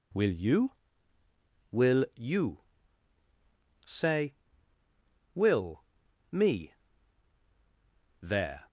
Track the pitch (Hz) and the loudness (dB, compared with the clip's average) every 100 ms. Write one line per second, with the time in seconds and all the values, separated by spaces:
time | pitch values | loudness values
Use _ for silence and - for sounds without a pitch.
0 | _ 98 101 85 101 180 262 _ _ _ | _ 0 0 0 0 2 0 _ _ _
1 | _ _ _ _ _ _ _ 110 127 131 | _ _ _ _ _ _ _ 2 4 4
2 | 131 - 120 196 131 76 _ _ _ _ | 0 -6 -4 -2 -2 -6 _ _ _ _
3 | _ _ _ _ _ _ _ _ - - | _ _ _ _ _ _ _ _ -14 -4
4 | 165 151 143 _ _ _ _ _ _ _ | -2 0 -4 _ _ _ _ _ _ _
5 | _ _ _ - 220 135 90 78 _ _ | _ _ _ 0 2 2 -2 -14 _ _
6 | _ _ _ 175 208 104 78 _ _ _ | _ _ _ 0 2 0 -6 _ _ _
7 | _ _ _ _ _ _ _ _ _ _ | _ _ _ _ _ _ _ _ _ _
8 | _ _ 87 101 85 67 - | _ _ -4 -2 -2 -8 -16